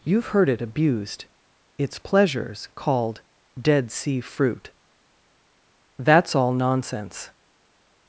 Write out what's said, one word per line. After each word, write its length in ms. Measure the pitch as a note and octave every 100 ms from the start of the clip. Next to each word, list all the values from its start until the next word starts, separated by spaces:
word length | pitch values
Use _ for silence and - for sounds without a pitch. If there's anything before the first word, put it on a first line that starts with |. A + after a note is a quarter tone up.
You've 240 | D3+ G#3+ -
heard 220 | G3+ E3
it 140 | A2+
abused, 600 | A#2 B2 D#3 A#2 G2+ - - _ _ _ _ -
its 220 | C#3 -
pleasures 720 | - G3 G3 C3 G#2 G#2 -
called 480 | - - B2+ A2+ A2 _ _ _ -
Dead 300 | C3+ D3 A#2
Sea 300 | - D3 C3
fruit. 500 | - - C3 - - _ _ _ _ _ _ _ _ _ _ _ _ -
That's 360 | C3 D#3+ F3+
all 180 | D3 B2+
nonsense. 800 | B2+ B2+ C3 - A2 G2 - - _ _ _ _ _ _ _